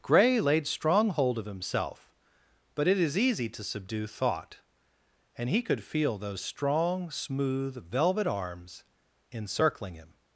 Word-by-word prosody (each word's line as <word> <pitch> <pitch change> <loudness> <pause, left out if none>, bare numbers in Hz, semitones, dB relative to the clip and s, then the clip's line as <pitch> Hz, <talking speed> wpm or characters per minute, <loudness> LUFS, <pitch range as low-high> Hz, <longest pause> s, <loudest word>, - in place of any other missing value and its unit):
Gray 245 +2 +6
laid 150 -2 +3
strong 195 +9 +3
hold 135 - +1
of 110 - -4
himself, 95 -3 -5 0.6
but 145 - 0
it 195 +2 +5
is 165 -3 +1
easy 220 - +2
to 105 - -10
subdue 105 +2 -5
thought, 110 -3 -3 0.8
and 120 +1 -3
he 225 - +3
could 235 - -1
feel 150 -8 0
those 100 -2 -6
strong, 165 - -1
smooth, 135 -2 -2
velvet 185 - +2
arms 90 - -6 0.5
encircling 110 - -1
him. 80 -1 -19
135 Hz, 140 wpm, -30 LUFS, 105-170 Hz, 0.8 s, Gray